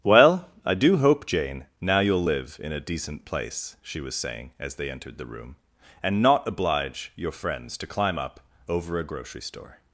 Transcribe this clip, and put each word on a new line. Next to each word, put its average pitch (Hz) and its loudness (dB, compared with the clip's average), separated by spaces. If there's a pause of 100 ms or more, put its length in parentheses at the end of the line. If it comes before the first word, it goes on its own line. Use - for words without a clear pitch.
"Well, 135 8 (160)
I 92 2
do 143 4
hope, 143 4
Jane, 67 -2 (120)
now 95 2
you'll 95 4
live 69 -2
in 78 -8
a 76 -4
decent 78 -8
place," - -8
she - -10
was 65 -8
saying, 62 -10
as 71 -10
they 71 -6
entered 65 -12
the 65 -10
room, 58 -14 (440)
"and 98 0
not 135 4
oblige 78 -2
your 82 -6
friends 64 -8
to 82 -10
climb 98 -2
up 67 -8 (300)
over 85 -2
a 82 -2
grocery 69 -10
store." - -16 (120)